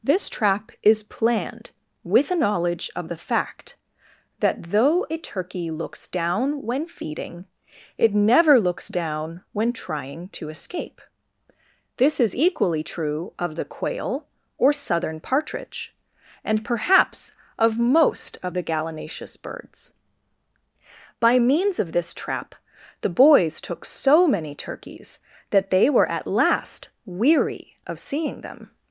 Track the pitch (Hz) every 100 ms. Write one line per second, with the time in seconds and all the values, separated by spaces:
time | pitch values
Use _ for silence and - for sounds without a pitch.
0 | 226 370 - - 208 196 - - 208 214
1 | - - 233 226 160 - - _ _ _
2 | - 208 285 359 214 196 175 175 - -
3 | 165 170 - 226 - - - - _ _
4 | _ _ _ _ 196 - 170 202 269 349
5 | - 320 - 196 180 180 165 156 156 -
6 | - 175 170 185 269 294 214 262 330 -
7 | 156 151 101 175 - _ _ - - -
8 | 220 202 208 269 330 262 180 175 - 175
9 | 165 151 160 170 _ 202 233 240 - 151
10 | 135 147 180 - 147 156 - 359 - _
11 | - _ _ _ _ _ _ _ _ -
12 | 277 - 220 - 285 - 185 156 156 -
13 | 151 151 175 - 175 156 - - 160 104
14 | 131 277 _ _ _ _ 269 285 - 170
15 | 160 160 - 277 302 - - - - _
16 | _ _ _ - - 214 214 226 - 381
17 | - - - _ _ - 226 220 240 294
18 | 311 - - - 180 170 165 160 160 156
19 | 151 - 107 - - - - - - _
20 | _ _ _ _ _ _ _ _ _ -
21 | - _ 226 254 240 302 403 349 170 170
22 | 170 - - 131 - - _ _ - _
23 | 190 170 285 269 165 - - - - -
24 | 262 311 359 202 156 147 - - - -
25 | - - _ - _ 202 185 185 262 254
26 | 170 165 - 202 320 233 - - - _
27 | - 175 247 330 170 113 - _ - 160
28 | - 294 330 - - - - _ _